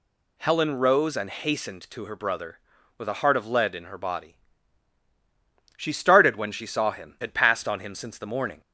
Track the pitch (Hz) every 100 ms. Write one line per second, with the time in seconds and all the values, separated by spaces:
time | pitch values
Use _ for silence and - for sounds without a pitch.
0 | _ _ _ _ - 165 156 131 127 139
1 | 156 135 98 - 151 147 - 92 - -
2 | 98 104 101 90 82 - _ _ _ _
3 | 104 101 143 131 110 120 104 87 87 95
4 | 95 87 80 _ _ _ _ _ _ _
5 | _ _ _ _ _ _ _ _ 156 147
6 | - 190 151 104 104 - 113 - 107 98
7 | 78 _ 113 - 120 117 - 101 104 95
8 | 120 - 104 123 120 78 _